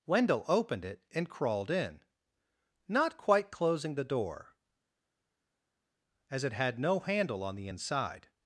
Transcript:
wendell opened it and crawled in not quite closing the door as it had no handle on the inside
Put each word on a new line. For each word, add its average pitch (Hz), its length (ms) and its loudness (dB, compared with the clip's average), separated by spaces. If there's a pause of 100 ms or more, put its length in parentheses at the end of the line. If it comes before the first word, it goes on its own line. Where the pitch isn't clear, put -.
wendell 175 400 4
opened 170 360 2
it 95 280 -8
and 165 180 -2
crawled 107 400 0
in 120 320 -2 (880)
not 294 300 0
quite 208 340 4
closing 160 420 0
the 139 100 -4
door 120 520 -4 (1800)
as 135 140 -4
it 127 80 -2
had 120 260 -2
no 175 200 2
handle 170 440 -2
on 98 140 -4
the 98 120 -8
inside 101 640 -6 (180)